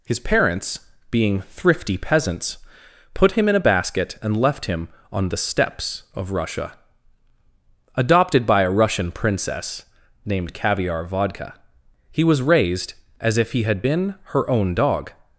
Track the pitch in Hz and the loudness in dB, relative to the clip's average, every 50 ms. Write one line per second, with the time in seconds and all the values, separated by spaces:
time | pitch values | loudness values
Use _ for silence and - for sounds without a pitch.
0 | _ - 120 - - - 214 226 180 101 85 98 - - - - - - - - | _ -4 -4 -4 0 0 2 2 2 2 0 -4 -6 -8 -12 -12 -14 -20 -20 -20
1 | _ - - 117 110 104 98 95 92 - - - - 180 160 - - - 95 - | _ -2 0 2 2 2 0 -2 -4 -8 -16 0 2 2 2 2 0 -4 -2 -2
2 | - - 151 160 - 95 85 80 - - - - - - - - - - - - | -2 0 0 0 2 0 -4 -4 -8 -10 -10 -12 -18 -20 -20 -20 -20 -20 -20 -20
3 | _ - - - 117 151 - 226 208 208 202 202 175 113 98 90 90 - - 95 | _ -14 0 2 2 2 4 2 2 2 2 4 4 4 2 2 0 -2 -2 -4
4 | 90 - - - - 107 107 110 123 143 143 - - - 87 82 85 - - - | -4 -4 -6 -6 -4 -2 0 2 2 0 0 -2 -4 -4 -4 -4 -6 -10 -12 -20
5 | _ _ - 98 95 90 - - - - - - 135 - - - - - - - | _ _ -4 -2 -2 -2 -2 -4 -6 -4 0 0 0 0 -2 -10 -10 -10 -10 -12
6 | - _ - - 98 92 98 87 80 - - - 76 - - - _ _ _ _ | -16 _ -10 -10 -8 -4 -4 -4 -4 -4 -6 -8 -8 -8 -10 -18 _ _ _ _
7 | _ - _ _ _ _ _ _ _ _ _ _ _ _ _ _ _ _ _ - | _ -20 _ _ _ _ _ _ _ _ _ _ _ _ _ _ _ _ _ -2
8 | 123 123 165 175 185 180 - 131 120 110 107 101 95 92 95 104 110 107 - - | 2 4 4 4 4 4 2 2 4 4 4 4 4 2 4 2 2 2 2 -4
9 | 90 85 - - - 110 101 92 - - 71 80 - - - - - _ _ _ | -4 -4 -4 -2 0 0 0 0 -4 -6 -6 -6 -8 -10 -12 -14 -16 _ _ _
10 | _ _ _ _ _ 101 101 92 87 82 - - - 107 101 98 90 87 85 82 | _ _ _ _ _ -4 -4 -4 -4 -6 -8 -2 0 0 0 0 -2 -2 -4 -4
11 | 85 87 95 95 101 95 90 - 80 - - - _ _ _ - _ - _ _ | -6 -4 -2 -2 -2 -2 -2 -8 -14 -14 -14 -20 _ _ _ -20 _ -20 _ _
12 | _ _ - - 160 165 156 135 127 143 170 151 101 87 87 92 - - - - | _ _ -2 2 4 4 4 2 4 4 4 4 4 2 -2 -4 -6 -10 -14 -20
13 | _ _ _ _ - 113 107 117 113 - - 123 107 110 107 92 92 131 151 170 | _ _ _ _ -2 0 2 2 0 0 0 -2 0 0 -2 0 0 0 0 0
14 | 185 196 196 - - - - 139 - - 131 113 98 92 87 101 131 143 101 76 | -2 -4 -6 -10 -16 -2 -2 -2 0 2 0 2 2 0 0 0 0 0 0 -2
15 | 69 - - _ _ _ _ | -6 -10 -18 _ _ _ _